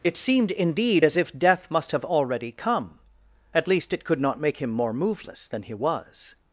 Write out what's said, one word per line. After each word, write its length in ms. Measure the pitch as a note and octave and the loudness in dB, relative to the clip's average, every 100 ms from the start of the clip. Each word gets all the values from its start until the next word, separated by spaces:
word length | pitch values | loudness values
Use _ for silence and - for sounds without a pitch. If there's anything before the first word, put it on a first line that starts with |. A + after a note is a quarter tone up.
It 140 | F3 - | 2 4
seemed, 340 | - C4 G#3+ | 4 4 0
indeed, 540 | F#3+ F3 D#3 A#3+ F3+ | 0 0 0 2 4
as 140 | D3+ E3+ | 4 4
if 200 | F3 C3 | 0 2
death 320 | F3 F3+ - | 2 2 0
must 220 | D#3+ - | -2 0
have 140 | C#3+ | -2
already 460 | C#3+ E3 C3 B2 A#2+ | 0 0 0 -4 -6
come; 480 | - A#3 A3+ F#2+ - _ _ _ _ _ | -8 -4 -4 -6 -16 _ _ _ _ _
at 140 | E3 D#3+ | -2 2
least 260 | F#3 - | 0 0
it 120 | F#3 | -4
could 160 | - D3+ | -2 0
not 180 | C#3 C#3 | 0 0
make 180 | D3+ - | -4 -2
him 120 | B2+ | -6
more 240 | A2+ A#2 | -2 -2
moveless 540 | A#2+ G3 G#3 - - - | -2 -2 -4 -8 -6 -6
than 160 | A2 | -6
he 100 | G#2 | -10
was. 640 | G#2+ D3 C#3+ - - - - _ | -4 -2 -4 -8 -6 -6 -8 _